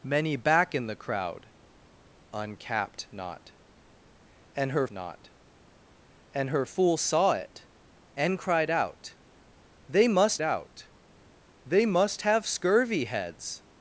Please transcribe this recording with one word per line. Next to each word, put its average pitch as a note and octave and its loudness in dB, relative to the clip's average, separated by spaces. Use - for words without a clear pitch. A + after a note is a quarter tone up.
Many D3 0
back D#3 2
in B2 -2
the G#2+ -6
crowd F#2+ -6
uncapped G#2+ -6
not F#2 -12
and C3+ -2
her C#3 0
not F2+ -12
and C3+ -4
her C3+ 0
fool F3 2
saw E3 2
it - -8
and F3 0
cried D#3+ 0
out C3+ -4
they G3 6
must G3+ 4
out B2+ -6
they F3+ 4
must G3+ 2
have G#3+ 2
scurvy G3+ 2
heads! G2 -8